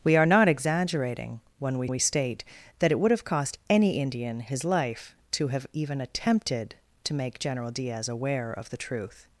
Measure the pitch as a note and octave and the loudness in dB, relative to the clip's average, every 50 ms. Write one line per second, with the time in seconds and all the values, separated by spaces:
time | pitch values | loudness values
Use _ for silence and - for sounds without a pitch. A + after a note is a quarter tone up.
0 | _ E3 D#3+ D#3+ D#3 E3 F#3 A3 A3 F3+ D3+ C3+ - D#3 D#3+ E3+ F3+ E3+ E3+ D3+ | _ 6 6 6 6 8 8 8 8 6 4 2 2 0 2 2 0 0 0 -2
1 | B2+ B2 A#2+ - A2+ A#2 A#2 A2 _ _ _ _ C#3 C3+ C3 B2+ B2+ B2+ C3 B2 | -2 -2 -4 -6 -8 -10 -10 -12 _ _ _ _ -4 -4 -2 -2 -2 -2 -2 -2
2 | - - - D3+ C3+ B2 A2+ - - - - - - - _ _ F3 D#3+ D3+ A#2 | -2 0 0 0 -2 -2 -4 -8 -12 -18 -20 -20 -20 -20 _ _ 2 2 4 4
3 | F#3 A3+ A#3 A3 - - F#3+ D3+ C#3 - - _ _ _ G#3 G#3+ G#3+ G3 E3 C3+ | 4 2 2 2 0 -2 -2 -2 -2 -4 -8 _ _ _ 4 4 4 4 2 0
4 | C#3 C3+ B2+ A#2+ A#2+ A#2+ A#2 A#2 A2+ A2 C#3 B2+ C#3+ E3+ F#3 F3 C#3 A#2+ A#2 - | -2 -2 -4 -6 -6 -6 -6 -8 -6 -6 -6 -4 -2 0 0 0 0 -2 -6 -8
5 | - - _ _ _ _ - - D#3 C3 C3 C3+ C3+ - - D#3 D3+ C#3+ C#3+ C#3 | -14 -20 _ _ _ _ -4 -2 -2 -2 -2 -4 -6 -6 -6 -6 -4 -4 -4 -6
6 | B2+ - - - - A3+ A#3 G#3+ - - C3+ A#2 A2 - - _ _ _ _ _ | -6 -8 -10 -4 0 2 2 2 2 -2 -4 -4 -6 -8 -12 _ _ _ _ _
7 | _ - D3+ C#3+ C3 B2+ - - - C#3+ C3 B2 A#2+ A#2+ A#2+ C3 C3 B2 A#2 A2+ | _ -4 -4 -4 -4 -6 -8 -6 -6 -4 -4 -4 -6 -6 -6 -6 -6 -4 -6 -6
8 | A2+ A#2+ A#2+ A#2 C3 C#3 C#3 C3 A#2 A2+ - - A2+ - - - - - C3+ A2+ | -6 -6 -6 -4 -2 -2 -2 -2 -4 -6 -8 -10 -10 -10 -10 -10 -8 -6 -6 -6
9 | G2+ - - - - _ _ _ | -6 -8 -12 -20 -20 _ _ _